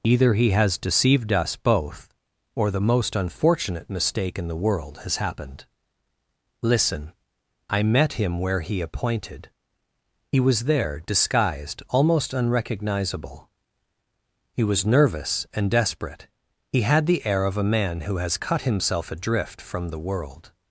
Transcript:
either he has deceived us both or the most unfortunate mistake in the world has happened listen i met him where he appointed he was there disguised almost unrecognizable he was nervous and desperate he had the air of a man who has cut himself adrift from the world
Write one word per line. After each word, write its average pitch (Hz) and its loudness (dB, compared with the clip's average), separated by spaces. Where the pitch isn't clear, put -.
either 120 6
he 113 4
has 101 2
deceived 123 2
us 87 0
both 87 0
or 104 0
the 95 -2
most 117 2
unfortunate 95 0
mistake 92 -4
in 87 -4
the 82 -4
world 82 -2
has - -4
happened 73 -8
listen 104 0
i 104 0
met 123 4
him 87 0
where 92 0
he 90 -4
appointed 104 -6
he 131 2
was 123 2
there 92 0
disguised 95 0
almost 151 2
unrecognizable 101 -2
he 120 0
was 101 0
nervous 110 2
and 101 0
desperate - -2
he 131 2
had 147 2
the 160 0
air 98 2
of 98 0
a 104 0
man 98 0
who 95 -2
has 87 -2
cut - -2
himself 98 -2
adrift 95 -4
from 87 -6
the 80 -6
world 80 -6